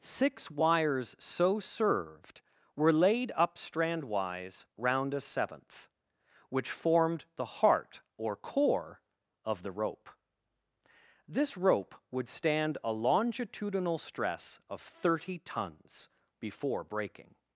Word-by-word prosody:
Six 275 Hz, +1 st, -1 dB
wires 155 Hz, -6 st, +2 dB
so 185 Hz, +4 st, +2 dB
served 85 Hz, -, -1 dB, 0.3 s
were 155 Hz, +2 st, +6 dB
laid 200 Hz, +10 st, +4 dB
up 170 Hz, +1 st, +3 dB
strandwise 105 Hz, -, -3 dB
round 130 Hz, +4 st, +1 dB
a 140 Hz, -, -1 dB
seventh, -, -, -6 dB, 0.6 s
which 130 Hz, -1 st, -2 dB
formed 165 Hz, -1 st, +3 dB
the 125 Hz, -5 st, -7 dB
heart, -, -, +4 dB, 0.2 s
or 110 Hz, -2 st, -3 dB
core, 280 Hz, -, 0 dB, 0.4 s
of -, -, -2 dB
the -, -, -7 dB
rope. -, -, -5 dB, 1.2 s
This 285 Hz, -2 st, 0 dB
rope 180 Hz, -, +3 dB
would 130 Hz, -1 st, -3 dB
stand 155 Hz, +1 st, +1 dB
a 115 Hz, -, 0 dB
longitudinal 195 Hz, -, 0 dB
stress -, -, -5 dB
of -, -, -10 dB
thirty 175 Hz, +2 st, -1 dB
tons 90 Hz, -, -8 dB, 0.3 s
before -, -, -4 dB
breaking. 105 Hz, -2 st, -7 dB
160 Hz, 110 wpm, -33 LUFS, 125-180 Hz, 1.2 s, were